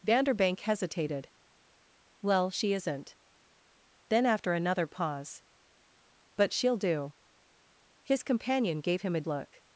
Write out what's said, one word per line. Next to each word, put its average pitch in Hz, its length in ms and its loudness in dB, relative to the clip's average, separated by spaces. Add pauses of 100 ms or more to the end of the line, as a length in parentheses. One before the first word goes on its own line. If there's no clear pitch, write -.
Vanderbank 214 580 2
hesitated. 151 680 -4 (920)
"Well, 190 280 2
she 196 240 -2
isn't." 151 420 -6 (920)
Then 233 160 4
after 214 280 2
another 175 340 0
pause: 151 560 -6 (920)
"But 202 160 4
she'll 247 260 2
do." 151 360 0 (880)
His - 220 0
companion 233 580 0
gave 180 220 0
him 180 120 0
a 160 100 0
look. - 360 -6 (160)